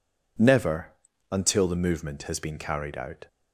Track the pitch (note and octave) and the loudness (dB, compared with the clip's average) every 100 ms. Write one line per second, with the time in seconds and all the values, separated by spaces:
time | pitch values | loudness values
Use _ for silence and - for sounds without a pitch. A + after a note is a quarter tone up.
0 | _ _ _ - A2+ C3 E2+ D#2 - _ | _ _ _ 4 6 6 2 -4 -8 _
1 | _ _ _ G2 F#2 G#2+ F#2 F2 F2+ D#2+ | _ _ _ -2 2 2 2 2 0 0
2 | D2+ D2 - D#2+ D#2+ D2+ - D2 D2 B1+ | -4 -10 -8 -6 -6 -8 -6 -6 -6 -8
3 | C2 E2 - _ _ | -10 -14 -20 _ _